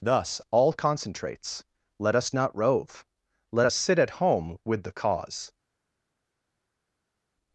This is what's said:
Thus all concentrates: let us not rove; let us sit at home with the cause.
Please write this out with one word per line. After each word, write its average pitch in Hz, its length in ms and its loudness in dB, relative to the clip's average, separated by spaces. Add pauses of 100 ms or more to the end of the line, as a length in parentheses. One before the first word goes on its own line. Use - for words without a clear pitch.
Thus 113 460 0
all 131 240 4
concentrates: - 880 -6 (360)
let 107 160 2
us 123 180 2
not 131 240 -2
rove; 117 480 0 (460)
let 117 160 4
us 120 100 4
sit 185 240 2
at 139 240 0
home 92 420 0
with 110 200 -2
the 92 80 -10
cause. - 600 -4 (2000)